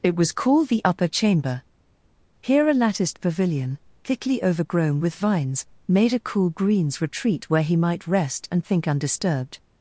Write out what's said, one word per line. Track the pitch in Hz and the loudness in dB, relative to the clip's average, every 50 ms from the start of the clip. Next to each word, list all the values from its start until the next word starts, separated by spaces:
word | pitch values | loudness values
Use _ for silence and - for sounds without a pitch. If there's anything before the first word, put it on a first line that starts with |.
| - | 0
It | 180 170 | 0 2
was | 170 170 - | 2 0 0
called | - - - 254 277 320 311 | -2 -2 2 2 4 2 2
the | - 240 220 - | 2 0 0 2
"upper | 185 175 - 180 | 0 0 0 -2
chamber." | 165 - - 220 214 190 160 135 131 123 127 _ _ _ _ _ _ _ _ _ _ _ _ _ _ _ _ - | -2 0 0 2 2 2 2 0 -2 -6 -6 _ _ _ _ _ _ _ _ _ _ _ _ _ _ _ _ -2
Here | - 262 294 302 302 | 2 2 4 4 2
a | 294 | 2
latticed | 254 240 220 196 - 190 - - - | 2 2 0 0 0 -4 -4 -4 -4
pavilion, | - 180 160 170 190 180 160 139 131 127 139 - _ - _ _ _ | -4 -2 0 0 0 0 0 -2 -2 -4 -6 -8 _ -20 _ _ _
thickly | - 262 - - 262 269 - - | -6 -6 -4 -2 -2 -2 0 0
overgrown | 185 175 160 165 _ - 175 160 151 143 143 | 0 0 0 -2 _ 0 0 2 2 0 0
with | 165 170 - | -2 -2 -2
vines, | - 202 214 208 170 139 131 135 - - - - - _ - | -2 -2 0 0 0 0 -2 -4 -6 -10 -12 -20 -12 _ 2
made | 180 190 226 240 247 | 2 4 4 2 0
a | 240 | -2
cool | _ - - 208 185 180 | _ -2 0 0 0 0
greens | 160 - 190 202 214 196 165 143 135 - | 0 0 0 2 2 2 0 -2 -2 -4
retreat | 160 151 - - - 240 180 - - - | -6 -6 -6 -4 -2 -2 -2 -2 -2 0
where | 156 160 156 | 0 0 2
he | 151 175 | 2 2
might | 165 170 170 170 - - | 2 2 2 0 -4 -4
rest | 165 185 196 160 135 - - - - | -2 0 0 0 -2 -6 -10 -10 -4
and | 175 175 - | -4 -4 -2
think | - 196 170 - | 0 -2 -2 0
undisturbed. | 165 143 143 147 139 - - - 185 156 131 127 135 - - _ _ _ _ | 0 -2 -2 -2 -4 -4 -2 -2 -2 -2 -2 -4 -8 -12 -20 _ _ _ _